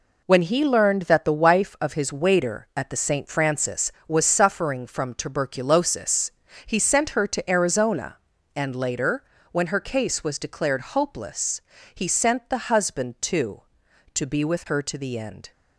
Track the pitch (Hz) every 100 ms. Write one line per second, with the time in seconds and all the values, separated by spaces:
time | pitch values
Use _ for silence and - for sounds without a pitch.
0 | _ _ - 185 165 247 294 240 208 196
1 | 175 160 - 151 165 180 190 - 151 160
2 | 139 139 180 190 127 107 - - 131 127
3 | - 143 - - 156 151 - - - -
4 | - 160 151 - 196 - 160 127 123 -
5 | 131 120 147 135 131 - 127 165 175 -
6 | - - - _ _ - - 214 - 277
7 | 302 233 202 - - 180 175 202 220 170
8 | 85 - _ _ _ - 139 127 127 123
9 | 135 254 _ _ _ 175 170 196 - 269
10 | 220 - 156 143 - - 156 135 - 269
11 | 294 - 92 - - - _ - - -
12 | 175 - 233 247 _ 247 - 220 - -
13 | 123 - - 170 113 92 _ _ _ _
14 | _ - 139 147 151 170 - 147 143 143
15 | 135 117 107 92 - _ _